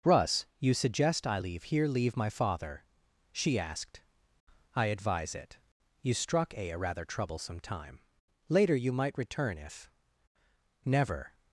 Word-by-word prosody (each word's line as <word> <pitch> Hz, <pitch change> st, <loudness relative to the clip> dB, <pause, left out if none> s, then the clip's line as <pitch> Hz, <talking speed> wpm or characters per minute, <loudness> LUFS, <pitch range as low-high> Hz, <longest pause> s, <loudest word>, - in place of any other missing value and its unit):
"Russ, -, -, +6 dB
you 130 Hz, -1 st, +5 dB
suggest 145 Hz, -, +2 dB
I 100 Hz, -2 st, +1 dB
leave 90 Hz, -2 st, -6 dB
here 155 Hz, -1 st, +2 dB
leave 125 Hz, -3 st, +1 dB
my 105 Hz, -, 0 dB
father?" 85 Hz, -8 st, -2 dB, 0.5 s
she -, -, +2 dB
asked. -, -, -6 dB, 0.7 s
"I 115 Hz, -, +3 dB
advise 100 Hz, -6 st, -1 dB
it. -, -, -13 dB, 0.4 s
You 125 Hz, -, +2 dB
struck 165 Hz, +5 st, +1 dB
a 100 Hz, -6 st, -5 dB
a 85 Hz, 0 st, -6 dB
rather 90 Hz, -2 st, -3 dB
troublesome 85 Hz, -3 st, -6 dB
time. 70 Hz, -8 st, -10 dB, 0.5 s
Later 180 Hz, -3 st, +6 dB
you 130 Hz, +1 st, 0 dB
might 135 Hz, +3 st, 0 dB
return 130 Hz, -, -2 dB
if" 75 Hz, -1 st, -14 dB, 0.9 s
"Never. 135 Hz, -4 st, +1 dB
110 Hz, 140 wpm, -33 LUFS, 85-135 Hz, 0.9 s, Russ